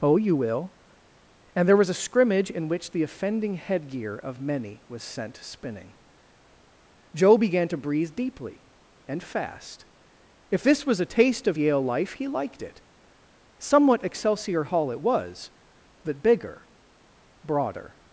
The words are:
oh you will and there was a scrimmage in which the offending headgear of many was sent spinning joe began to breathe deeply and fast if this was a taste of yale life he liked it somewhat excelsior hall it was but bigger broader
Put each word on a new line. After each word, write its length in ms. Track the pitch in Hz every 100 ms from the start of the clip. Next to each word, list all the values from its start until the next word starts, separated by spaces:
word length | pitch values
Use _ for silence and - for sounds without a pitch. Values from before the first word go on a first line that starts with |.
oh 160 | 147 180
you 180 | 214
will 380 | 151 117 117 180 _ _ _ _ _ _ _ -
and 140 | 185 175
there 80 | 202
was 120 | 185
a 140 | 175
scrimmage 460 | - 247 247 190 190
in 180 | 180 156
which 220 | 170 -
the 140 | 170
offending 500 | 156 - 196 220 214
headgear 640 | 185 - 185 143 131 107
of 260 | 107 - 123
many 400 | 139 143 107 107 -
was 160 | 117
sent 340 | - - 110 -
spinning 560 | - - 131 104 95 - _ _ _ _ _ _ _ _ _ _ _
joe 240 | 151 190 226
began 300 | 214 175 170
to 100 | 160
breathe 380 | 139 147 165
deeply 480 | 190 254 - 117 - _ _ _ _ -
and 140 | 151
fast 640 | - 214 131 - - - - _ _ _ _ _ _
if 140 | 190
this 240 | 262 294 285
was 120 | 190
a 60 |
taste 420 | 180 - 254 240 214
of 120 | 156
yale 240 | 151 143
life 320 | 131 123 185
he 140 | - 269
liked 340 | 269 285 -
it 200 | 90 - _ _ _ _ _ _ _ _
somewhat 480 | - 285 285 233
excelsior 600 | - - 214 208 - 170
hall 240 | 139 170 147
it 120 | 123
was 500 | 180 254 90 92 - _ _ _ _ _
but 180 | 160 139
bigger 420 | 220 233 92 73 - _ _ _ _ _ _ _
broader 520 | 151 147 120 92 - - _